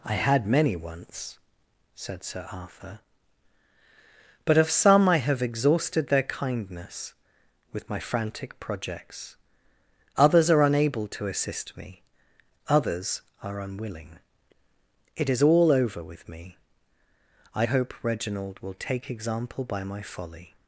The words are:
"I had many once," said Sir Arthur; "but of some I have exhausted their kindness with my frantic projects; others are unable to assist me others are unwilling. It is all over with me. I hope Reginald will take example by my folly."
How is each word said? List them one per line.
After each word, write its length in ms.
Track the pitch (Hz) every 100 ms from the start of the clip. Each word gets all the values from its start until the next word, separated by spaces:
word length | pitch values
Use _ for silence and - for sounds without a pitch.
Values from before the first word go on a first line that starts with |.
"I 100 | 107
had 340 | 104 135 139 101
many 280 | 135 151
once," 640 | 85 82 82 - - - - _ _ _ _ _
said 280 | - - 92
Sir 240 | - 92 87
Arthur; 500 | 95 90 - 87 104 _ _ _ _ _ _ _ _ _ _ _ _ _ _
"but 120 | - 156
of 140 | 156
some 360 | - 202 196 190
I 100 | 165
have 260 | 123 131
exhausted 640 | 123 113 135 165 - 165 139
their 160 | 139
kindness 880 | 131 - 135 123 95 87 87 - - _ _ _ _ _ _
with 180 | 107 -
my 100 | 104
frantic 600 | - 120 107 - - -
projects; 760 | - 101 - 85 - - - - _ _ _ _ _ _ _ -
others 320 | 147 170 160
are 140 | 151
unable 440 | 143 147 147 120 104
to 200 | - 101
assist 500 | 92 - - - -
me 260 | 87 92 _ _ _ _ _ _ -
others 540 | 147 117 87 98 - _ _
are 160 | 101 101
unwilling. 580 | 98 98 110 82 80 82 _ _ _ _ _ _ _ _ _ -
It 120 | 131
is 140 | 123
all 300 | 147 170 170
over 300 | 131 120 90
with 260 | 82 85 -
me. 280 | 82 90 _ _ _ _ _ _ _ _ _ _
I 140 | 104
hope 420 | 113 131 123 -
Reginald 540 | 117 110 - 101 98 95
will 160 | 95
take 340 | 92 - 127 -
example 560 | 113 113 113 123 -
by 180 | 120 101
my 200 | 98 101
folly." 540 | 101 - 85 82 90 _